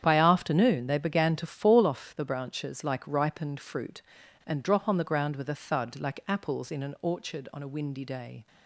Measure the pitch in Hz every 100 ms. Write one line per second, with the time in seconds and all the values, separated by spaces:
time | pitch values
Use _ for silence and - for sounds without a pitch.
0 | 165 156 165 180 - 156 247 147 123 147
1 | 156 160 160 156 165 - 214 233 185 131
2 | - - 139 131 123 - 139 139 151 131
3 | - 143 151 - 147 143 - 135 113 -
4 | _ - - _ - 147 127 202 220 185
5 | 160 151 147 139 139 143 - 143 120 143
6 | 147 - - 196 - 127 127 147 139 -
7 | 175 175 - 156 131 143 143 147 147 135
8 | 131 131 120 123 - _